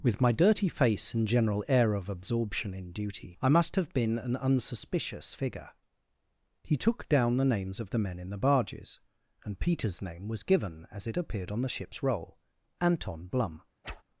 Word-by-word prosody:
With 120 -6 +2
my 125 -2 +5
dirty 195 - +4
face 120 - +2
and 115 -1 +1
general 110 -3 +2
air 120 -5 +4
of 100 -1 -4
absorption 105 +2 -2
in 95 -2 -10
duty, 100 -3 -7
I 130 - +2
must 170 +3 +5
have 185 -6 -1
been 115 -3 +1
an 120 +1 -3
unsuspicious 130 -1 0
figure. - - -6 0.9
He 150 - +1
took 230 - 0
down 120 -5 +4
the 135 +1 +3
names 95 -1 -3
of 105 -4 -8
the 120 - 0
men 95 -4 -3
in 90 +1 -10
the 100 - -6
barges, 135 +3 0 0.4
and 100 -3 -8
Peter's 115 - -1
name 95 +2 -8
was 110 -2 -4
given 90 - 0
as 100 -2 -7
it 115 - -5
appeared 105 - -4
on 115 +4 -2
the 130 - -2
ship's - - -3
roll, 120 -11 -2 0.4
Anton 155 - 0
Blum. 90 -7 -3
115 Hz, 180 wpm, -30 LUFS, 100-130 Hz, 0.9 s, my